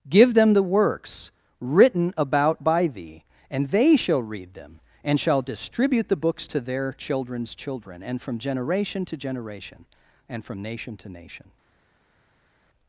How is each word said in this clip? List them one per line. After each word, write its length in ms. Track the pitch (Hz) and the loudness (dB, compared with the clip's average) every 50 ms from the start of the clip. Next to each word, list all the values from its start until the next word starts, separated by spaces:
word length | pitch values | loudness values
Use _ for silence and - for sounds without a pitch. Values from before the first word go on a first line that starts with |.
| _ 139 | _ 6
Give 240 | 143 196 240 247 220 | 8 8 8 8 8
them 200 | 220 220 220 208 | 6 6 6 6
the 100 | 196 196 | 4 2
works 680 | 175 185 208 208 151 95 71 - - - - - - _ _ _ _ _ _ | 2 2 2 2 2 0 -4 -10 -14 -14 -14 -16 -18 _ _ _ _ _ _
written 540 | 120 127 143 180 240 262 247 175 170 175 185 | -6 2 6 8 8 8 6 2 0 0 0
about 460 | - 147 135 143 143 143 156 160 - 135 | -2 -2 0 2 2 2 2 0 0 0
by 240 | 160 160 175 185 | 0 2 2 0
thee, 360 | 156 120 101 85 80 80 - _ _ _ _ _ _ | 0 -2 -6 -14 -14 -14 -20 _ _ _ _ _ _
and 200 | - 135 143 135 | -4 -4 -2 0
they 260 | 151 208 254 320 320 | 2 4 6 6 6
shall 260 | 254 - - 160 135 | 4 4 2 0 0
read 340 | 117 107 107 98 92 90 92 | 0 -4 -8 -10 -10 -14 -16
them, 240 | 80 73 73 80 - _ _ _ _ - | -18 -18 -18 -20 -20 _ _ _ _ -2
and 160 | 147 147 143 | 0 0 0
shall 220 | - 165 147 135 | 2 2 0 0
distribute 680 | 127 - 117 - - - - - 254 277 269 233 214 | 0 -4 -8 -8 -10 -8 -2 -2 0 2 2 0 0
the 80 | - 202 | 0 -2
books 320 | 147 151 165 165 - - | 0 0 -2 -2 -2 -12
to 140 | - - 143 | -6 -6 -6
their 320 | 120 127 127 135 135 135 131 | -4 -4 -6 -4 -4 -6 -8
children's 640 | _ - - 147 135 131 123 123 120 117 110 - | _ -6 -4 -4 -4 -4 -4 -6 -6 -6 -8 -10
children 480 | - - 143 135 123 104 98 87 87 92 | -12 -10 -8 -8 -8 -10 -14 -16 -12 -10
and 180 | 113 127 123 | -8 -8 -8
from 180 | - - 120 113 | -6 -8 -8 -6
generation 680 | 110 139 135 131 123 139 180 202 208 - - 196 185 | -6 -6 -4 -4 -4 -2 -2 -2 -2 -4 -4 -8 -6
to 120 | - 165 | -6 -8
generation 680 | 139 - 135 131 127 113 107 104 101 - - - - - _ _ _ _ _ _ _ _ - | -8 -8 -8 -8 -6 -8 -10 -12 -12 -16 -18 -20 -20 -20 _ _ _ _ _ _ _ _ -12
and 140 | - 117 113 | -10 -10 -10
from 180 | - 113 98 | -10 -10 -10
nation 360 | 101 110 117 113 - 131 110 | -8 -10 -10 -10 -12 -12 -14
to 120 | 95 - 104 | -14 -14 -16
nation. 420 | 90 85 85 80 - - - - _ _ _ _ _ _ _ _ _ _ _ _ _ _ _ _ _ _ _ _ _ _ _ _ _ _ _ | -16 -16 -18 -18 -20 -20 -20 -20 _ _ _ _ _ _ _ _ _ _ _ _ _ _ _ _ _ _ _ _ _ _ _ _ _ _ _